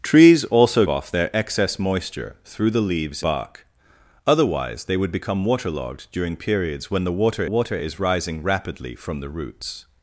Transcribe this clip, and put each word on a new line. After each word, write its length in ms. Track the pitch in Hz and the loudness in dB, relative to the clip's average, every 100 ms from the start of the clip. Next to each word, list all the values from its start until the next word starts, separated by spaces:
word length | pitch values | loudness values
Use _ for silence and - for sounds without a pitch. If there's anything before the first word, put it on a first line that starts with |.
Trees 400 | - 156 165 165 | 6 10 10 8
also 400 | - 117 117 120 92 | 4 4 6 6 2
off 240 | 69 - | 0 -2
their 200 | 87 85 107 | -2 0 -2
excess 420 | 104 - 98 - | -4 -2 -2 -2
moisture 580 | 95 92 - - - - | -2 -2 -4 -10 -12 -14
through 280 | - - 110 | -20 -2 0
the 80 | 113 | 0
leaves 420 | 104 85 78 71 | -2 -2 -4 -4
bark. 440 | 82 73 55 - _ _ _ _ _ _ | -4 -4 -6 -16 _ _ _ _ _ _
Otherwise 600 | - 156 127 73 64 57 | 0 2 2 0 -4 -8
they 120 | - 95 | -4 -2
would 140 | 95 | -2
become 340 | 90 - 98 | -4 -4 -4
waterlogged 640 | 98 127 90 76 62 69 - | -2 -2 -2 -6 -8 -12 -10
during 240 | 92 85 | -6 -4
periods 540 | 85 - 104 85 71 - | -6 -2 -2 -2 -6 -4
when 160 | 98 | -4
the 60 | 90 | -2
water 340 | 87 110 107 | 0 -2 0
water 320 | 85 113 117 92 | -2 -2 -2 -6
is 240 | 78 78 | -6 -4
rising 420 | 92 90 87 78 | -2 -2 -4 -6
rapidly 520 | 85 95 - 69 64 | -4 -4 -4 -10 -12
from 260 | 60 - 73 | -12 -10 -8
the 80 | 69 | -8
roots. 580 | 80 71 - - - _ _ | -8 -10 -12 -16 -16 _ _